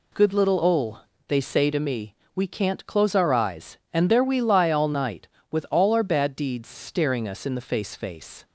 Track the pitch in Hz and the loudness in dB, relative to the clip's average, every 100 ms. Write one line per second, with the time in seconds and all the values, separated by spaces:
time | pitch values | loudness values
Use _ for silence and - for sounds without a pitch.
0 | _ - 202 202 196 190 175 170 113 104 | _ 2 2 4 2 2 2 2 0 -8
1 | _ _ _ 143 - 156 147 147 147 123 | _ _ _ -2 0 2 2 0 -2 -4
2 | 107 _ _ - 190 - 190 196 - 208 | -8 _ _ -6 -6 -2 -2 -2 -4 0
3 | 208 202 170 123 104 82 - - _ 165 | 2 2 2 2 0 -4 -16 -20 _ 0
4 | 175 233 262 262 226 196 170 151 151 147 | 2 2 2 0 2 2 4 2 0 0
5 | 131 90 - _ _ 156 - 156 202 226 | -2 -6 -16 _ _ -6 0 2 2 2
6 | 196 151 143 135 139 123 113 - - - | 0 0 0 -2 -4 -4 -8 -18 -8 -2
7 | 147 123 110 95 139 127 - 120 101 - | 0 0 -2 -6 -6 -6 -4 -4 -4 -8
8 | 101 82 - - - | -10 -10 -16 -20 -20